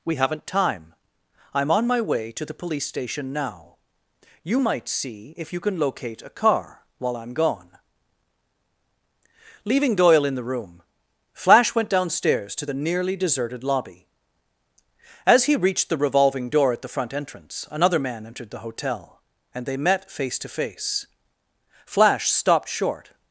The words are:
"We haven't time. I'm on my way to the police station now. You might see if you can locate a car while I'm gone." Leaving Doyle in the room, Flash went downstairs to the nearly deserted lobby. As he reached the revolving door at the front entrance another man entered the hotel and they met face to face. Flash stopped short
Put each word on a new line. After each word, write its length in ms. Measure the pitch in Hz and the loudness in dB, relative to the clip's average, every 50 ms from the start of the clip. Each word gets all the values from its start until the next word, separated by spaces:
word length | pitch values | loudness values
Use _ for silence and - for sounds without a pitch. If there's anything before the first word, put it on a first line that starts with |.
| _ | _
"We 120 | 165 165 | -2 0
haven't 320 | 127 131 131 156 151 _ | 0 0 0 0 -6 _
time. 460 | - - 196 190 156 110 87 80 82 _ _ _ _ _ _ _ _ _ _ _ _ - | -4 -2 0 0 0 -2 -4 -12 -20 _ _ _ _ _ _ _ _ _ _ _ _ -2
I'm 180 | 143 139 147 | -2 2 2
on 140 | 165 208 233 | 2 2 2
my 160 | 240 247 240 | 0 0 0
way 300 | 220 170 139 117 110 113 113 | 0 0 -2 -2 -2 -6 -8
to 120 | - 156 | -8 -8
the 100 | - 147 | -8 -8
police 320 | - 180 175 160 143 - | -10 -6 -6 -4 -4 -6
station 460 | - - 143 127 120 - 147 135 131 135 | -6 -6 -8 -6 -6 -6 -8 -8 -6 -4
now. 420 | 151 143 120 98 85 87 - _ _ _ _ _ _ _ _ _ _ _ _ _ _ _ | -4 -4 -4 -6 -10 -20 -20 _ _ _ _ _ _ _ _ _ _ _ _ _ _ _
You 160 | 165 214 269 | -2 0 0
might 300 | 262 220 156 123 - - | 2 0 -2 -2 -4 -8
see 460 | - - - 131 110 104 104 135 160 | -8 -6 -6 -8 -10 -12 -14 -16 -10
if 160 | - 160 - | -10 -10 -6
you 80 | 185 175 | -6 -4
can 200 | - 208 190 170 | -2 -2 0 0
locate 420 | 151 139 131 - 131 117 113 - - | 0 -2 -2 -4 -8 -8 -8 -10 -16
a 60 | - | -18
car 540 | _ - 220 220 175 107 87 78 - - _ _ _ _ | _ 2 2 4 4 2 -2 -8 -20 -20 _ _ _ _
while 180 | 127 123 123 | -4 -4 -4
I'm 160 | 117 113 120 123 | -4 -8 -8 -2
gone." 440 | 139 160 156 113 95 92 90 - - _ _ _ _ _ _ _ _ _ _ _ _ _ _ _ _ _ _ _ _ _ _ _ _ _ _ _ _ _ _ _ _ _ - - - _ | 0 0 0 0 -2 -10 -20 -20 -20 _ _ _ _ _ _ _ _ _ _ _ _ _ _ _ _ _ _ _ _ _ _ _ _ _ _ _ _ _ _ _ _ _ -20 -20 -12 _
Leaving 300 | 202 254 277 285 262 214 | 0 0 2 2 2 4
Doyle 300 | 170 180 175 160 151 143 | 6 8 8 8 6 6
in 100 | 139 135 | 2 -2
the 80 | 127 117 | -4 -4
room, 400 | 120 131 123 107 87 85 87 _ _ _ _ _ _ _ _ _ _ _ | -4 -4 -6 -6 -10 -16 -20 _ _ _ _ _ _ _ _ _ _ _
Flash 420 | - - 185 202 233 233 - - | -4 6 8 8 8 8 4 0
went 140 | 233 220 - | -2 0 2
downstairs 680 | 196 185 185 170 - - - 165 139 117 101 98 - | 2 0 2 0 -4 0 2 2 2 2 0 -6 -10
to 80 | - | -8
the 120 | 147 135 135 | -6 -6 -4
nearly 420 | 139 147 160 175 180 180 185 196 | -2 -2 -2 0 0 -2 -2 -2
deserted 460 | 175 190 165 - 135 120 113 127 120 | -2 -2 -2 0 -2 -2 -4 -4 -6
lobby. 460 | 123 139 135 135 - - 87 92 _ _ _ _ _ _ _ _ _ _ _ _ _ _ _ _ _ _ _ _ _ - - - _ | -2 0 0 0 -2 -6 -16 -20 _ _ _ _ _ _ _ _ _ _ _ _ _ _ _ _ _ _ _ _ _ -20 -20 0 _
As 200 | 180 220 254 - | 6 6 6 6
he 120 | - 294 | 2 2
reached 320 | 226 170 196 185 - - _ | 2 2 0 0 0 -2 _
the 80 | 165 | 0
revolving 520 | 139 143 139 120 139 139 139 135 135 123 123 | 0 0 2 4 4 4 4 2 -2 -6 0
door 240 | 135 151 139 131 | 2 4 4 4
at 100 | 120 113 | 2 -2
the 100 | - 123 | -8 -8
front 200 | - 143 123 113 | -4 -6 -4 -4
entrance 540 | 135 143 147 - - 98 80 _ - - - - | -6 -8 -8 -8 -14 -18 -16 _ -14 -14 -12 -10
another 280 | - 156 170 185 175 151 | 0 2 2 2 2 0
man 280 | 135 127 120 110 110 | -2 -2 -6 -8 -12
entered 240 | 113 110 - 120 104 | -14 -12 -14 -12 -12
the 140 | 131 110 110 | -12 -10 -10
hotel 560 | 113 110 - 147 135 123 98 90 - - _ _ _ _ _ _ _ | -10 -10 -6 -4 -4 -4 -4 -8 -18 -20 _ _ _ _ _ _ _
and 140 | _ 127 123 | _ -8 -6
they 100 | 135 135 | -6 -6
met 340 | 135 147 175 190 185 - - | -2 0 0 0 0 -2 -12
face 280 | - - 139 127 - - | -6 -6 -4 -4 -4 -8
to 100 | - 127 | -10 -8
face. 580 | - - 143 113 92 - - - - - - _ _ _ _ _ _ _ _ _ _ _ _ _ _ _ _ | -4 -4 -4 -4 -6 -8 -8 -6 -6 -8 -8 _ _ _ _ _ _ _ _ _ _ _ _ _ _ _ _
Flash 460 | - - 196 214 202 147 117 - - | -6 4 4 6 6 6 2 -2 -2
stopped 380 | - - - 190 170 156 - - | -2 0 2 2 2 2 0 -4
short 440 | - - 202 160 98 78 - - _ _ _ _ | -6 -4 -4 -4 -4 -6 -14 -20 _ _ _ _